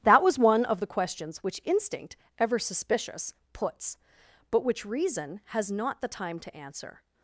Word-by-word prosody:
That -, -, +10 dB
was 370 Hz, -8 st, +5 dB
one 225 Hz, 0 st, +7 dB
of 220 Hz, -3 st, -1 dB
the 205 Hz, -, -1 dB
questions 175 Hz, -5 st, -4 dB
which 190 Hz, -, -4 dB
instinct, 410 Hz, +7 st, -1 dB, 0.2 s
ever 235 Hz, +1 st, +3 dB
suspicious, 215 Hz, +4 st, -2 dB, 0.2 s
puts, -, -, -5 dB, 0.5 s
but 455 Hz, -, +3 dB
which 235 Hz, -3 st, -1 dB
reason 215 Hz, -, -3 dB
has 215 Hz, -2 st, -2 dB
not 260 Hz, +7 st, -3 dB
the 250 Hz, -, -2 dB
time 170 Hz, -6 st, -7 dB
to -, -, -15 dB
answer. 145 Hz, -1 st, -12 dB
220 Hz, 165 wpm, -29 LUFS, 185-255 Hz, 0.5 s, That